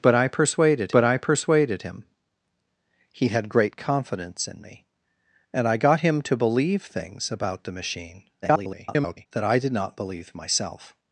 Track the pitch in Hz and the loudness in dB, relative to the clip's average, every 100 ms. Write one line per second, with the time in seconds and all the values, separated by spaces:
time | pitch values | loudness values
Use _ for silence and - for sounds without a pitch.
0 | 127 120 127 - 151 - 156 139 98 127 | 6 4 2 2 0 4 4 4 4 4
1 | 120 127 - 151 - 156 143 95 90 90 | 6 2 0 0 2 2 2 -2 -6 -12
2 | - _ _ _ _ _ _ _ _ _ | -20 _ _ _ _ _ _ _ _ _
3 | _ - 127 113 107 117 107 - - 139 | _ -2 0 0 0 2 2 -2 -2 -2
4 | 127 92 87 - - 82 - - _ _ | -2 -8 -8 -10 -12 -12 -18 -20 _ _
5 | _ _ _ _ _ 131 117 113 143 156 | _ _ _ _ _ -2 0 2 4 4
6 | 165 151 - 123 117 120 156 196 - - | 2 0 -2 0 2 2 0 -4 -6 -12
7 | 85 98 - 107 101 92 - 92 - 87 | -12 -10 -10 -6 -6 -6 -10 -10 -10 -10
8 | 85 92 _ _ - 156 98 - 101 147 | -12 -20 _ _ 0 0 0 -10 -4 -4
9 | 139 - _ 120 104 123 135 117 95 - | -4 -8 _ -4 0 0 0 -4 -4 -8
10 | 95 90 85 113 - - 85 - - _ | -10 -10 -12 -14 -4 -4 -4 -10 -20 _
11 | _ | _